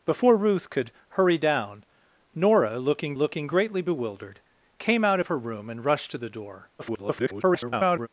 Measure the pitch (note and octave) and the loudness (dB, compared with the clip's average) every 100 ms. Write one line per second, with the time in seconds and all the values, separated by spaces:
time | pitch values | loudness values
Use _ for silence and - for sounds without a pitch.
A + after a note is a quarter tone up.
0 | - D#3 B3 A3+ G#3 F#3 - C#3+ A#2 _ | -2 2 4 6 4 0 -2 -4 -4 _
1 | _ - F3+ E3 D3+ C#3+ G#2 G#2 _ _ | _ 2 2 4 2 0 -2 -12 _ _
2 | _ _ _ D#3+ F#3+ A3 A2+ A#2 C3 D3 | _ _ _ 0 4 4 2 -2 -2 -2
3 | D3+ C3+ D3 E3 D3 F3 A3 F#3+ E3+ D#3 | -4 -2 -2 -2 0 0 0 -2 -4 -4
4 | A2+ G2+ G2 G2 _ _ _ _ - A#3 | -4 -8 -16 -18 _ _ _ _ 0 2
5 | G#3+ F#3+ F3 D#3 A#2 A2 G#2+ A#2 C3 D3 | 2 2 0 -2 -4 -8 -10 -4 0 0
6 | - C3+ A2+ A2 G2+ F#2+ - - - A2+ | 0 -8 -8 -10 -12 -14 -20 -16 -8 -4
7 | G2+ - B2 - F#3 F3 A#2+ A#2+ F#3 F3 | -4 -2 -4 0 2 2 -2 0 2 0
8 | A#2 | -2